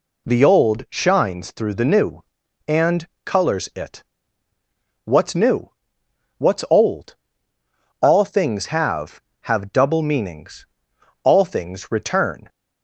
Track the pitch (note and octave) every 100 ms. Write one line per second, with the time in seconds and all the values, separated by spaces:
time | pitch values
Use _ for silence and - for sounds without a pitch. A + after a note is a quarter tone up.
0 | _ _ - A#2+ C#3+ F#3+ A#2 G#2+ - -
1 | F3+ F#3+ G#2+ F2+ E2 - A2 G2 B2 G3+
2 | G2+ D#2 _ _ _ _ - D#3 E3 F3
3 | E3 _ - F#3+ E3 G2 - - E2 -
4 | _ _ _ _ _ _ _ _ _ _
5 | - C3+ E3+ E3+ A#3+ F#3+ - _ _ _
6 | _ _ _ _ D3+ G3+ - E3+ G#3+ D#2
7 | - _ _ _ _ _ _ _ _ _
8 | C3+ F3+ G3 G3+ D#3 G2+ - D#3+ C#3+ D#2+
9 | D2+ - _ _ - A2 G2+ C3+ C#3 D#3+
10 | D3+ D3 G2 D#2 D2+ - _ _ _ _
11 | _ _ C3 F3 F#3+ F#2+ F2 F#2+ - A2
12 | - F#3+ B2 D2+ - _ _ _